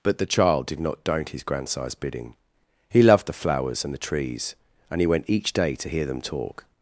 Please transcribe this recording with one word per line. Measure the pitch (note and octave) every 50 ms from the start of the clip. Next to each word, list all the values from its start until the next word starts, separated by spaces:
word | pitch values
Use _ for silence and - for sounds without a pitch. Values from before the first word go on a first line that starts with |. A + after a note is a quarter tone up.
| _
But | G2+ G2
the | - F#2+
child | - - - F#2+ F2+ D#2+ C#2 C2
did | - D#2 D2
not | E2 D#2 - _ _
don't | - D#2+ D#2+ D2+ -
his | - C#2+ -
grandsire's | - C#2+ C#2 C2 - - C#2+ B1+ B1 -
bidding; | _ D2 C#2 B1 A#1+ A#1 A#1 - _ _ _ _ _ _ _ _ _ _ _
he | - A#2+ A#2
loved | A2+ G#2+ G2 -
the | -
flowers | E2 - - E2+ D2 C2+ C2 C2 B1 - -
and | C#2+
the | C#2 C2+
trees, | - - D#2 D2 C#2 B1+ A#1+ A#1 - - - _ _ _ _ _ _ _
and | - F2
he | F2
went | E2 E2 D#2+ - -
each | G#2+ G#2 G#2 -
day | - G2 F2 D#2 C2+
to | - -
hear | - E2 D#2+ D2+
them | C2+ C2 B1+
talk. | - - D#2 C#2 A1+ G1+ - - _ _ _ _